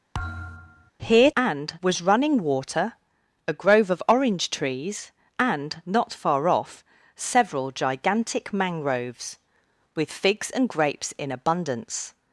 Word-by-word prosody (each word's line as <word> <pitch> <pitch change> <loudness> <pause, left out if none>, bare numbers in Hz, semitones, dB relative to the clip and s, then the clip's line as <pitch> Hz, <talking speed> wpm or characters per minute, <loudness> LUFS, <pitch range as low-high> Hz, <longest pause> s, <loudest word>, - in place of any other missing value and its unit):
Here, 235 +6 +7
and, 160 - -1
was 185 -1 +1
running 235 - +3
water, 155 - -2 0.5
a 165 - -1
grove 200 +5 +5
of 180 - -1
orange 225 -7 +3
trees, 145 +9 -5 0.3
and 160 - -1
not 230 +6 0
far - - 0
off - - -1 0.3
several 145 - +1
gigantic 190 - -2
mangroves, 145 - -3 0.6
with 155 -2 -3
figs 195 +2 0
and 255 0 +1
grapes 150 -5 -1
in 145 -2 -6
abundance. 135 -1 -4
175 Hz, 110 wpm, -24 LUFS, 145-220 Hz, 0.6 s, Here